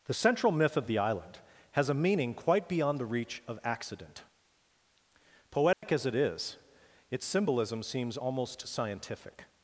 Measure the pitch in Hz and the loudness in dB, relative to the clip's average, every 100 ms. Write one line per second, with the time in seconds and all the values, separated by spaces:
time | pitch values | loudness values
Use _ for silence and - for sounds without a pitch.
0 | - - 220 240 240 156 156 156 120 107 | -4 4 4 6 4 6 4 2 0 2
1 | 104 101 85 - - - - - 139 139 | 2 0 -4 -18 -20 -20 -2 0 2 2
2 | 175 202 120 113 - 190 - 175 143 147 | 2 2 0 -2 2 2 2 0 0 0
3 | 117 120 117 - - 113 117 117 - 95 | -2 -2 -4 -8 -10 -6 -4 -4 -6 -12
4 | 80 - - _ _ _ _ _ _ _ | -14 -18 -20 _ _ _ _ _ _ _
5 | _ _ _ - _ 139 156 190 - 147 | _ _ _ -20 _ 2 4 2 0 0
6 | 135 117 135 80 - - - - - - | 0 2 0 -2 -8 -10 -20 -20 -20 -20
7 | _ 127 - 190 196 123 107 113 107 131 | _ -6 -2 0 2 2 0 -4 -4 -4
8 | 120 120 127 131 123 - - - 110 98 | -4 -4 -4 -2 -4 -6 -8 -4 -4 -6
9 | - 110 - - - _ | -8 -10 -12 -20 -20 _